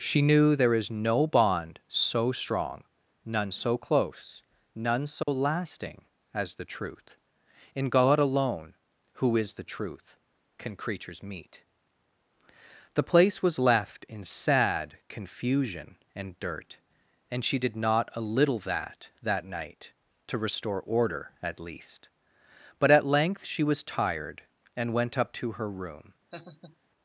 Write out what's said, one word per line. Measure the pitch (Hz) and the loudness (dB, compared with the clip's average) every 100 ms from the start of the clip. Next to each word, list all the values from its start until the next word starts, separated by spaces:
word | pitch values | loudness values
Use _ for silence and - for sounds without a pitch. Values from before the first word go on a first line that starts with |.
She | - 147 | 2 4
knew | 147 151 151 | 6 8 6
there | 143 123 | 6 4
is | 113 104 | 4 0
no | 110 110 117 156 | -2 2 2 4
bond | 131 107 87 80 - _ | 6 6 2 -4 -16 _
so | - - 120 120 | -2 0 0 0
strong, | 127 - 104 76 67 - _ _ _ | -2 -2 -2 -2 -8 -18 _ _ _
none | 117 113 101 | -4 -2 -2
so | - 120 117 | -2 0 -2
close, | - 147 90 - - - _ _ _ | 2 2 2 -6 -20 -20 _ _ _
none | 113 117 120 | -6 -2 0
so | 147 - 151 | -2 -4 -2
lasting | 135 139 160 175 - 101 - _ _ _ | 0 0 -2 -6 -10 -12 -12 _ _ _
as | 107 95 | -6 -4
the | - | -6
truth. | 87 - 92 - - - _ _ _ _ - | -12 -8 -8 -10 -20 -20 _ _ _ _ -12
In | 139 135 | -6 2
God | 131 127 147 | 4 6 4
alone, | 143 135 135 87 80 _ _ _ _ - | 4 2 0 -4 -10 _ _ _ _ -2
who | 127 113 | 2 2
is | 107 | 0
the | - | -6
truth, | 117 - 101 69 _ _ _ _ _ - | -12 -8 -8 -8 _ _ _ _ _ -12
can | 117 | -10
creatures | 98 - 101 - 85 | -8 -8 -6 -10 -12
meet. | 98 92 - - _ _ _ _ _ _ _ _ - - - - - | -12 -12 -14 -20 _ _ _ _ _ _ _ _ -20 -20 -20 -20 -4
The | - | -2
place | 139 175 196 - | 4 6 6 2
was | 185 156 | -2 2
left | 127 113 101 - | 4 4 0 -14
in | - 107 | -14 -12
sad | 95 - - 135 110 85 76 - _ | -8 -4 2 2 2 -2 -6 -14 _
confusion | - 95 - 120 139 127 85 - - _ | -12 -12 -6 -2 0 -2 -6 -12 -20 _
and | 98 98 87 | -12 -12 -8
dirt, | 95 78 - - _ _ _ _ _ | -8 -8 -12 -20 _ _ _ _ _
and | 123 | -4
she | - 131 | -2 0
did | 123 | -2
not | 110 110 110 - | 0 2 2 0
a | - | -6
little | 110 113 143 117 | -2 2 2 2
that | 92 85 78 - - _ | -2 -4 -6 -14 -20 _
that | 110 95 | -2 -2
night | 87 90 78 - - _ _ _ | -2 -10 -10 -14 -20 _ _ _
to | - 117 | -8 -4
restore | 107 - 110 98 | -2 -4 -4 -6
order | - 113 117 - - _ | -2 0 0 -2 -10 _
at | 87 85 | -10 -8
least. | 85 76 - - - _ _ _ _ - - _ | -12 -12 -16 -18 -20 _ _ _ _ -20 -20 _
But | 139 | 6
at | 147 | 6
length | 139 143 165 196 | 6 2 2 -4
she | - - | -8 -2
was | 147 143 | 0 0
tired, | - - 101 82 76 78 _ _ _ | -2 -2 -2 -2 -8 -12 _ _ _
and | - 120 | -6 -2
went | 117 120 | 0 0
up | - 120 | -2 -4
to | - 120 | -4 -8
her | 107 107 | -4 -6
room. | 95 87 76 - _ _ 170 170 151 160 _ _ _ | -6 -10 -12 -20 _ _ -18 -18 -20 -20 _ _ _